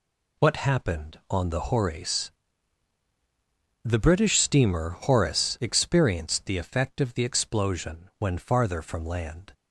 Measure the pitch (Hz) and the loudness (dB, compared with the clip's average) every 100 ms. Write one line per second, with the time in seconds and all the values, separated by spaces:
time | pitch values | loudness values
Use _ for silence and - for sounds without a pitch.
0 | _ _ _ _ 151 - - 135 - 80 | _ _ _ _ 0 2 -2 0 -2 -6
1 | 76 - _ 95 90 82 - 120 95 78 | -8 -18 _ -2 0 -2 0 0 0 -4
2 | - - - _ _ _ _ _ _ _ | -6 -6 -6 _ _ _ _ _ _ _
3 | _ _ _ _ _ _ _ _ 117 113 | _ _ _ _ _ _ _ _ -2 2
4 | 147 185 220 - - 147 113 85 80 90 | 4 4 2 2 4 4 4 2 -4 -6
5 | - 127 90 - - - 113 - - 170 | 2 2 2 0 -4 -4 -2 -2 2 4
6 | 147 85 80 - - 92 - 127 135 - | 4 0 -4 -6 -4 -4 -2 -4 -4 -2
7 | 131 - 120 - - 110 98 87 85 80 | -4 -2 -2 -2 -2 0 0 -2 -6 -12
8 | 90 _ 101 87 - 123 113 - - 85 | -18 _ -2 -2 0 0 0 -4 -6 -8
9 | 78 90 78 80 95 - _ | -4 -6 -6 -12 -18 -20 _